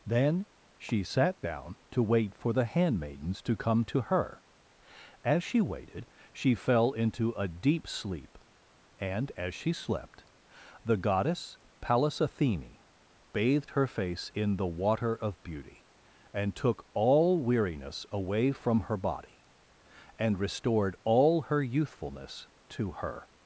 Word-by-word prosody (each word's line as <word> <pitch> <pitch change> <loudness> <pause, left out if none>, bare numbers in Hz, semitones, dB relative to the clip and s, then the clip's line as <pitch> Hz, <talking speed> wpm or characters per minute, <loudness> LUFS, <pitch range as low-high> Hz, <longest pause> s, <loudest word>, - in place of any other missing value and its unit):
Then 145 - +2 0.3
she 110 -5 -2
sat - - +1
down - - -7 0.2
to 130 -1 +2
wait 115 -3 +3
for 115 +2 -2
the 130 0 +3
handmaidens 90 - -1
to 120 - +1
come 115 +1 +2
to 135 +5 0
her. 110 - -1 0.8
As 160 +4 +3
she 240 +3 +2
waited 185 - -6 0.3
she 130 -3 +3
fell 120 +2 +4
into 115 -1 0
a 100 -3 -3
deep 135 - 0
sleep. 90 - -7 0.6
And 100 +8 -3
as 90 0 -5
she 165 - -1
slept, - - -6 0.6
the 115 -1 +3
goddess 100 - 0 0.2
Pallas 145 +6 +2
Athene 110 - -1 0.5
bathed 135 +7 +2
her 135 -1 +2
face 90 -7 -4
in 105 -1 0
the 95 - -1
Water 110 +7 0
of 105 -5 -5
Beauty 75 -6 -13 0.5
and 100 -2 -2
took - - -1
all 155 - +5
weariness 95 - -1
away 105 +6 +1
from 120 -4 +1
her 110 +3 -3
body, 95 -8 -6 0.7
and 110 -3 +1
restored 100 -1 0
all 145 +8 +6
her 145 -1 +1
youthfulness 120 - -4 0.2
to - - -5
her. - - -8
115 Hz, 135 wpm, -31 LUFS, 95-135 Hz, 0.8 s, all